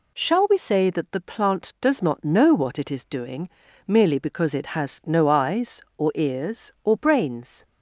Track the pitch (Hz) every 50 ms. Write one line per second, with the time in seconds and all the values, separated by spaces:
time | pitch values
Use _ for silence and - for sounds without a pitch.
0 | _ _ _ - - - 320 370 403 403 415 370 - - 214 190 190 185 175 175
1 | 160 _ - 190 _ - - - 208 196 190 190 - - - _ - 254 277 -
2 | 190 160 143 - - 151 156 208 277 330 311 190 135 123 - - 139 - 143 127
3 | - _ - 131 120 127 127 135 180 - _ _ _ _ _ _ _ - 202 226
4 | 214 170 143 143 - 147 - - 170 151 147 135 - - - 160 147 135 - -
5 | _ 170 156 165 156 143 151 147 131 135 185 233 247 - - - _ _ _ -
6 | 151 156 - 160 160 139 127 127 147 185 226 - - - _ _ _ 214 220 -
7 | - 302 311 262 180 135 120 117 120 - - - _ _ _ _